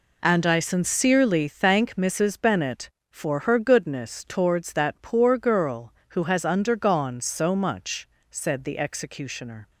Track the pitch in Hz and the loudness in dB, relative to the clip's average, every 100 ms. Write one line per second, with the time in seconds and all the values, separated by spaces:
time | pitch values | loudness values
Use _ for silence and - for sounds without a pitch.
0 | _ _ 165 175 170 165 - 180 170 - | _ _ 2 2 4 2 0 -2 -2 0
1 | 262 262 254 170 147 - 190 196 233 - | 4 4 4 2 0 0 4 4 2 -2
2 | 185 - 208 - 233 196 139 117 - _ | -2 0 -2 2 2 2 0 -6 -14 _
3 | _ - 165 143 - 240 220 240 170 131 | _ -8 -4 -2 0 0 4 4 4 -6
4 | 113 - - - 180 175 - - 147 - | -8 -12 -8 0 0 0 -2 -2 -2 -4
5 | - 233 240 247 247 214 151 117 117 _ | -4 2 2 2 2 0 0 -6 -12 _
6 | _ 190 165 185 165 185 208 226 208 165 | _ -4 -2 0 0 0 0 0 2 2
7 | 135 123 - - 160 190 190 92 - - | -2 -6 -8 -2 -2 0 -2 -4 -8 -12
8 | - _ _ - 170 135 135 - 147 - | -12 _ _ -8 -4 -4 -6 -6 -6 -8
9 | 151 - 135 - 123 113 101 _ | -12 -10 -10 -10 -12 -14 -18 _